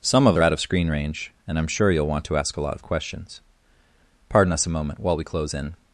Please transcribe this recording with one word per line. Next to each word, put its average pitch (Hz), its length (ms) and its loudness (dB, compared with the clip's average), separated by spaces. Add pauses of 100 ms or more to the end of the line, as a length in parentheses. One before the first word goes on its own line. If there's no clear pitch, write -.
"Some 135 240 2
of 92 120 6
are 82 80 6
out 82 120 6
of 76 60 -2
screen 87 300 0
range, 76 440 -4 (140)
and 80 100 -4
I'm 80 100 0
sure 104 220 2
you'll 78 160 2
want 73 200 -2
to 78 120 -2
ask - 200 -4
a 76 40 -6
lot 71 140 -4
of - 60 -18
questions. - 600 -8 (840)
Pardon 95 260 6
us 78 120 -2
a 90 40 -4
moment, 78 300 -4
while 90 160 0
we 78 80 -4
close 78 300 -6
in." 73 220 -8 (180)